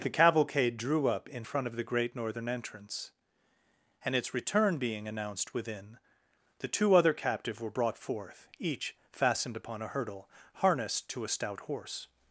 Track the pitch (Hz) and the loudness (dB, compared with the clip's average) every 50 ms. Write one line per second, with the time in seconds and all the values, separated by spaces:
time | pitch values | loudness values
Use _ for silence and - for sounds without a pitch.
0 | - 135 - - 160 170 156 160 143 - - 143 127 120 117 113 117 131 151 156 | -4 -2 4 8 8 8 8 6 4 4 4 2 2 2 0 -2 -2 0 2 2
1 | 139 127 107 98 - - 139 120 110 - - 143 127 123 117 113 110 - 123 120 | 4 2 2 0 -4 -6 -10 -8 -8 -2 -2 -2 -2 -2 -4 -6 -4 0 0 0
2 | 120 120 - 123 113 110 110 117 113 120 123 120 117 - - 101 101 101 - - | 0 0 -2 -4 -4 -4 -4 -4 -4 -4 -4 -4 -6 -10 -14 -14 -14 -12 -10 -10
3 | - - _ _ _ _ _ _ _ _ _ _ _ _ _ _ _ _ _ _ | -10 -14 _ _ _ _ _ _ _ _ _ _ _ _ _ _ _ _ _ _
4 | - 135 131 127 120 - - 127 - - - 208 220 202 175 139 127 117 110 107 | -4 0 0 0 -2 -2 -6 -4 -4 0 2 2 2 2 2 0 -2 -2 -2 -4
5 | 107 110 107 110 107 104 101 - - - - 120 110 117 107 101 98 104 113 - | -6 -6 -6 -4 -6 -6 -6 -8 -10 -6 -6 -6 -4 -4 -8 -10 -12 -16 -20 -20
6 | _ _ _ _ _ _ _ _ _ _ _ _ - 131 - - 208 202 190 180 | _ _ _ _ _ _ _ _ _ _ _ _ -8 -6 0 2 4 8 8 8
7 | 165 165 156 - - 135 113 104 - 117 107 107 113 107 95 131 120 113 - - | 8 6 2 2 -2 -2 -2 -2 -4 -8 -6 -4 -6 -4 0 0 0 0 0 -4
8 | - - 123 107 98 90 - - - _ - _ 226 170 135 - - - - _ | -6 -6 -6 -6 -6 -12 -16 -20 -20 _ -12 _ -4 -4 -4 -4 -6 -10 -10 _
9 | _ _ - - 143 127 113 - - 120 110 110 - - 113 104 110 101 - 139 | _ _ -2 2 2 2 2 2 -4 -6 -8 -8 -8 -10 -8 -8 -8 -6 -4 -4
10 | 120 104 98 98 - _ - - - - _ - - 190 170 131 113 98 - - | -4 -4 -8 -10 -14 _ -20 -20 -20 -20 _ 2 4 4 4 4 0 -4 -4 -6
11 | - - - 127 110 101 - - 120 104 101 - - - 147 120 92 - - - | -6 -8 -6 -6 -4 -4 -4 -4 -4 -4 -4 -8 -8 -8 -8 -8 -8 -10 -12 -12
12 | - - _ _ _ _ | -12 -14 _ _ _ _